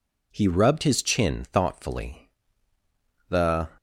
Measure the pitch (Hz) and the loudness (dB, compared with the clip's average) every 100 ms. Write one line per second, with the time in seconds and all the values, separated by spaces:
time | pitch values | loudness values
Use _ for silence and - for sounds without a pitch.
0 | _ _ _ - 101 85 113 156 156 - | _ _ _ -2 0 4 2 2 0 0
1 | - - 92 58 62 101 87 - - 60 | 0 0 0 -2 -2 -2 -2 -4 -8 -8
2 | 55 - _ _ _ _ _ _ _ _ | -10 -14 _ _ _ _ _ _ _ _
3 | _ _ _ 87 85 82 78 - | _ _ _ 0 2 0 -4 -8